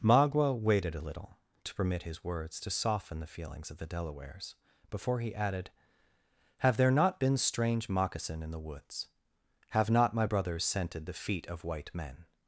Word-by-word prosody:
Magua 140 +5 +7
waited 100 -6 +3
a 80 - -6
little, 80 -1 -10 0.3
to - - -7
permit 90 -2 -1
his 80 -1 -9
words 85 -2 -5
to 105 - -5
soften 100 -5 0
the 80 - -8
feelings 80 -1 -10
of 75 - -13
the 80 - -8
Delawares, 80 -4 -8 0.3
before 125 -1 -1
he 115 -3 -4
added: 100 -3 -2 0.9
"Have 130 -3 +5
there 130 0 +7
not 170 +8 +5
been 135 0 +4
strange 115 -2 +2
moccasin 95 -4 -1
in 80 - -7
the 80 0 -7
woods? 80 -3 -8 0.6
Have 110 0 +3
not 120 -1 +6
my 110 -1 +3
brothers 95 -5 0
scented 85 -5 -1
the - - -7
feet 95 -6 -4
of 85 -1 -9
white 80 -3 -6
men?" 80 -1 -9
90 Hz, 180 wpm, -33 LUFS, 80-115 Hz, 0.9 s, Magua